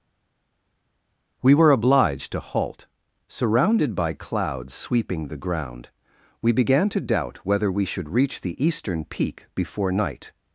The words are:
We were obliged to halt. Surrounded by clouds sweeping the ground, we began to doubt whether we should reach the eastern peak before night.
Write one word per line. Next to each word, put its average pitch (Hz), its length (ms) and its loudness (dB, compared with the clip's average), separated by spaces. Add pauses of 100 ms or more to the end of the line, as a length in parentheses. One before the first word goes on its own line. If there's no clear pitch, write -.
(1400)
We 135 120 6
were 156 160 6
obliged 123 600 2
to 90 80 -4
halt. - 460 -6 (400)
Surrounded 131 680 2
by 82 180 0
clouds 76 640 -6
sweeping 92 540 -2
the 73 100 -8
ground, 69 500 -4 (540)
we 117 100 2
began 127 380 2
to 196 100 -2
doubt 85 440 -2
whether 101 260 0
we 98 140 0
should 87 260 -6
reach 127 300 0
the 92 220 -4
eastern 95 420 -2
peak - 500 -6
before 95 380 -2
night. 92 400 -4 (220)